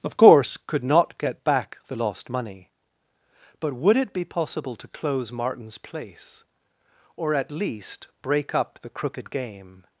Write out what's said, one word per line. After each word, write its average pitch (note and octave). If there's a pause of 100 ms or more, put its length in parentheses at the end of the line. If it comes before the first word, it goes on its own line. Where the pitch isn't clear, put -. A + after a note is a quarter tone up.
Of -
course, F3+
could -
not D3
get B2+
back C3+ (100)
the C3
lost A2+
money, A2 (880)
but D3+
would E3
it C4
be F3
possible D3+
to -
close C3+
Martin's A#2+
place, - (720)
or D3+
at C#3
least D3 (160)
break C#3+
up C3
the -
crooked B2+
game? G2 (160)